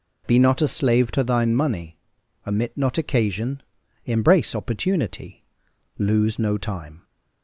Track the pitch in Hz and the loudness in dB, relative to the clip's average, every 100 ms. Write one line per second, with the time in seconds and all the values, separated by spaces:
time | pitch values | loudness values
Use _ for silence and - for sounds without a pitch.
0 | _ _ - 120 131 127 151 - 131 120 | _ _ 2 4 4 2 0 2 2 2
1 | 120 - 123 120 117 117 151 92 82 _ | 2 0 0 0 0 0 0 -4 -8 _
2 | _ _ _ _ - 101 120 - 135 - | _ _ _ _ -4 -2 -2 -2 -2 -2
3 | - 127 107 92 120 139 _ _ _ _ | 0 0 0 -2 -4 -6 _ _ _ _
4 | - 113 113 185 - 110 - 110 180 190 | -2 0 4 4 2 -4 -4 -4 -2 0
5 | 107 - 85 - _ _ _ _ _ - | -2 -6 -12 -16 _ _ _ _ _ -4
6 | 101 107 107 107 107 104 - 95 76 80 | 0 2 2 0 -2 -2 -4 -6 -10 -18
7 | _ _ _ _ | _ _ _ _